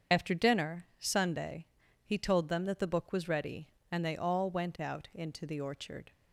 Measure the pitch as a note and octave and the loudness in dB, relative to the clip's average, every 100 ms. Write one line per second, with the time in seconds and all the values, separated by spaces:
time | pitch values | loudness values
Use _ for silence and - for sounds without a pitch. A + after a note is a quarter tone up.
0 | _ F3 - F3 A#3 A3 D3+ E3+ - _ | _ 2 4 4 4 4 0 -6 -14 _
1 | - G#3 F3+ D3+ D3+ D#3+ - _ _ _ | 0 2 2 0 -6 -10 -14 _ _ _
2 | _ G#3 - F#3 D#3 E3+ F#3+ F#3+ F3+ E3+ | _ -2 4 4 4 -2 -2 -2 0 0
3 | - F#3+ E3+ D3+ D3 - D#3 _ _ F3 | 0 -4 0 0 -2 -10 -14 _ _ -2
4 | E3 D#3 F3 F3+ F#3+ F3 F3 E3 D3 C#3 | -2 0 0 2 0 -2 -2 -4 -6 -6
5 | - - D#3+ - D3+ D3+ C#3 C#3+ - D3 | -10 -8 -8 -8 -6 -4 -6 -8 -10 -12
6 | - _ _ | -14 _ _